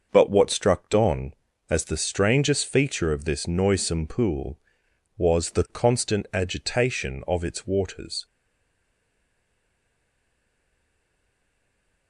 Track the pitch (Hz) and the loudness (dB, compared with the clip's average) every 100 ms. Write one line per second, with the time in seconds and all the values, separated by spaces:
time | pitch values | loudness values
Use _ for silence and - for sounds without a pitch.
0 | _ 101 82 98 - - 101 87 _ 107 | _ 4 6 4 4 2 2 0 _ 2
1 | 110 67 67 - _ _ _ 82 - 78 | 2 0 -6 -12 _ _ _ -4 -2 -6
2 | - - 101 135 139 143 - 131 143 - | -4 0 2 2 2 0 0 0 0 -2
3 | 80 73 76 71 - 87 98 95 - 82 | -2 -2 -2 -4 -2 0 2 2 0 -4
4 | 80 - 110 69 65 67 _ _ _ _ | -4 -2 -2 -2 -8 -12 _ _ _ _
5 | _ - 90 85 - - - - 120 123 | _ 0 2 2 0 -2 -2 0 0 2
6 | - 104 - 92 92 - - 123 127 - | -2 -4 -2 -4 -4 -6 -4 -2 -2 -4
7 | 67 65 - 87 85 - - 98 95 - | -8 -8 -4 -2 -4 -8 -4 -2 -2 -8
8 | - - - _ _ _ _ _ _ _ | -12 -12 -14 _ _ _ _ _ _ _
9 | _ _ _ _ _ _ _ _ _ _ | _ _ _ _ _ _ _ _ _ _
10 | _ _ _ _ _ _ _ _ _ _ | _ _ _ _ _ _ _ _ _ _
11 | _ _ _ _ _ _ _ _ _ _ | _ _ _ _ _ _ _ _ _ _